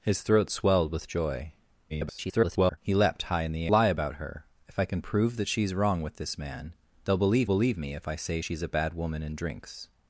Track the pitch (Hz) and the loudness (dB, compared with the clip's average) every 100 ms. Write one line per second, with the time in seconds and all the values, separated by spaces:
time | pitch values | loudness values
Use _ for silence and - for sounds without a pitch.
0 | - 98 - 107 98 - 98 95 80 78 | 0 -2 4 4 4 0 2 4 2 -4
1 | - 85 78 65 78 _ _ _ _ 78 | -4 -4 -2 -4 -8 _ _ _ _ -6
2 | 76 - 92 113 110 - 92 - - 98 | -6 -6 -4 2 2 4 2 2 0 4
3 | 101 - - 87 80 80 82 107 110 82 | 4 2 -4 -2 -2 -2 2 4 4 2
4 | 73 69 78 - - _ - - 92 90 | -2 -6 -10 -12 -18 _ -10 -4 -2 -2
5 | - 104 117 117 101 - 101 92 104 90 | -2 2 2 0 -4 0 0 2 0 0
6 | 76 - 76 - 71 65 76 - _ _ | -2 -6 -10 -8 -8 -10 -12 -16 _ _
7 | - 95 98 120 107 98 127 101 71 73 | -2 2 4 4 4 2 2 0 -6 -6
8 | - 78 - 82 - 80 82 80 80 82 | -6 -6 -4 -4 -2 -4 -2 0 -2 -2
9 | 82 78 78 78 85 50 - - - _ | -4 -4 -6 -6 -6 -6 -14 -18 -20 _